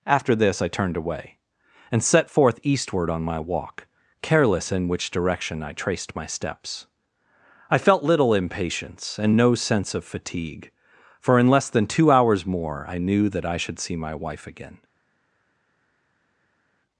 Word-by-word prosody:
After 135 Hz, -3 st, +3 dB
this, 105 Hz, -4 st, +1 dB
I -, -, +1 dB
turned 90 Hz, -1 st, -3 dB
away; 85 Hz, -1 st, -7 dB, 0.5 s
and 115 Hz, -2 st, +1 dB
set 165 Hz, -2 st, +4 dB
forth 125 Hz, -6 st, +4 dB
eastward 120 Hz, -, -1 dB
on 80 Hz, -1 st, -4 dB
my 80 Hz, 0 st, -4 dB
walk, 85 Hz, +3 st, -7 dB, 0.4 s
careless 155 Hz, -9 st, +2 dB
in 90 Hz, -2 st, -1 dB
which 90 Hz, 0 st, -3 dB
direction 90 Hz, -3 st, -3 dB
I 75 Hz, -1 st, -10 dB
traced -, -, -6 dB
my -, -, -7 dB
steps. -, -, -8 dB, 0.8 s
I -, -, +5 dB
felt 190 Hz, -6 st, +4 dB
little 145 Hz, -8 st, +4 dB
impatience, 90 Hz, +1 st, -4 dB
and 105 Hz, +1 st, +3 dB
no 120 Hz, +1 st, +5 dB
sense 110 Hz, -4 st, -1 dB
of -, -, -5 dB
fatigue; 80 Hz, -4 st, -10 dB, 0.5 s
for 125 Hz, -1 st, +4 dB
in 125 Hz, +1 st, +6 dB
less 135 Hz, -1 st, +4 dB
than 115 Hz, -4 st, +2 dB
two 155 Hz, +7 st, +4 dB
hours 115 Hz, -7 st, +4 dB
more 80 Hz, -5 st, -5 dB
I 90 Hz, -, -8 dB
knew 100 Hz, +4 st, +1 dB
that 90 Hz, -2 st, -5 dB
I 85 Hz, 0 st, -3 dB
should 85 Hz, +1 st, -6 dB
see 90 Hz, -, -5 dB
my 80 Hz, -1 st, -7 dB
wife 75 Hz, -, -10 dB
again. -, -, -17 dB
95 Hz, 160 wpm, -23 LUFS, 85-120 Hz, 0.8 s, in